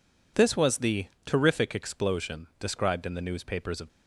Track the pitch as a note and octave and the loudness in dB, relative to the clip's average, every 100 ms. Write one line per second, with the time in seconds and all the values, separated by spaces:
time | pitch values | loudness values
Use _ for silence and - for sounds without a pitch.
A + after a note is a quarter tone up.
0 | _ _ _ - A3+ - D3 - A#2 G#2 | _ _ _ 4 4 4 2 2 0 0
1 | F#2 _ - C#3 D3+ - A2 G#2+ - - | -4 _ -2 4 4 2 -2 -2 -8 -2
2 | G2 F2+ - D#2+ E2 _ G2+ - G2+ F2 | 0 0 -2 -10 -12 _ -8 -2 0 0
3 | F2 F2 F2+ F2+ - F#2 F2+ E2+ E2 _ | -4 -6 -4 -6 -6 -6 -4 -8 -10 _